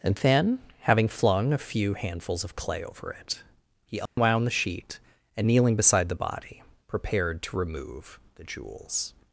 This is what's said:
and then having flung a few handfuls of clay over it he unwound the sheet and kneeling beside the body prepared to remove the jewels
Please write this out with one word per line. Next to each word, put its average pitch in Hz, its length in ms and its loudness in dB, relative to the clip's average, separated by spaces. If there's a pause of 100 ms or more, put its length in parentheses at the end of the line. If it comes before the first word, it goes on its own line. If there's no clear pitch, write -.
and 98 120 4
then 165 440 4 (200)
having 110 280 4
flung 110 460 2
a 143 40 0
few 101 360 -2
handfuls 87 500 -6
of 90 120 -10
clay 87 280 -6
over - 280 -12
it - 320 -10 (420)
he 104 140 -8
unwound 113 480 2
the 117 40 -2
sheet - 480 -4 (380)
and 107 100 0
kneeling 120 300 6
beside 95 340 4
the 87 60 -2
body - 480 -8 (240)
prepared 87 560 -2
to - 140 -6
remove 71 600 -8 (160)
the 87 80 -20
jewels - 720 -10 (200)